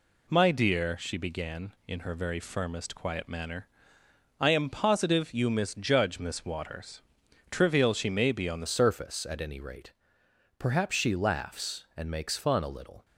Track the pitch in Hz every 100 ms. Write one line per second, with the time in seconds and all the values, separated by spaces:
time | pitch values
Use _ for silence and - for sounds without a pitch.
0 | _ _ _ 160 185 131 110 87 85 85
1 | - 95 90 85 82 82 98 - - 90
2 | 92 85 87 85 - - 87 85 - -
3 | 90 82 82 82 82 87 - _ _ _
4 | _ _ _ _ 139 156 147 - 214 208
5 | 165 165 156 120 120 110 104 - 101 135
6 | 101 85 87 - 90 78 78 - - -
7 | _ _ _ _ _ - 180 151 123 107
8 | 107 95 127 110 90 82 82 - 120 -
9 | - - - 78 78 69 69 62 - _
10 | _ _ _ _ _ _ 127 147 196 -
11 | 127 92 104 76 64 - - - - -
12 | 80 78 78 - 147 123 73 65 64 50
13 | _